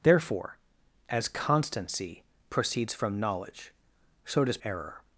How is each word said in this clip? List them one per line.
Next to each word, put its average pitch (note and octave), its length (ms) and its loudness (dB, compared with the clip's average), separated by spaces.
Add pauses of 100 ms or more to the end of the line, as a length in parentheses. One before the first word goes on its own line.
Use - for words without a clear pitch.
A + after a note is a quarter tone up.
Therefore, D#3 540 4 (520)
as A#2 180 0
constancy G2+ 960 -2 (260)
proceeds A#2 440 -2
from G2+ 260 -2
knowledge, G2+ 540 -4 (520)
so C#3+ 200 2
does B2 180 0
error. F2 400 -8 (140)